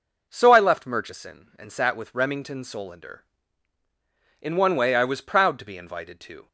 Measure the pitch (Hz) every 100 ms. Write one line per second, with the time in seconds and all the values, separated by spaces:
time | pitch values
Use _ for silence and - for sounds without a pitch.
0 | _ _ _ - 240 233 196 156 127 120
1 | - - 92 78 _ _ 107 - 123 110
2 | 107 123 135 143 135 135 123 110 98 87
3 | 65 - _ _ _ _ _ _ _ _
4 | _ _ _ _ 151 170 190 160 123 120
5 | 123 135 - 196 190 135 104 92 87 85
6 | 85 85 - 76 -